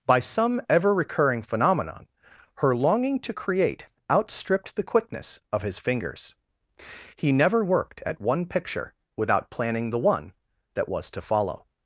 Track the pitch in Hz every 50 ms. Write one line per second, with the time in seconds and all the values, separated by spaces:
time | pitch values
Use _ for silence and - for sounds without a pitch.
0 | _ - 127 127 123 - - 220 226 240 247 240 - - 147 170 170 202 202 185
1 | 151 - - - 151 135 123 117 107 - - 110 120 175 190 147 90 80 - -
2 | - _ _ _ _ - - - - _ _ - - 135 123 117 131 151 196 240
3 | 254 269 277 254 - - 214 - - - 185 185 180 117 69 - - _ _ _
4 | _ - 139 196 220 - - - - - 190 190 - - - - - - - 123
5 | - _ - 69 - - - - _ _ - 104 92 104 92 - - 123 127 120
6 | 87 71 - - - - - _ _ _ _ _ _ _ _ - - - - -
7 | - - - - - 147 135 135 147 185 220 233 214 175 185 160 - _ - -
8 | - - - _ 98 107 135 170 180 180 - 180 - - - 85 60 - _ _
9 | _ _ _ - 110 104 104 98 - _ - - 120 117 113 113 117 113 113 120
10 | 135 202 165 82 76 92 _ _ _ _ _ _ _ _ _ - - - 95 82
11 | 78 - - 95 - - 110 107 104 90 - - _ _ _ _ _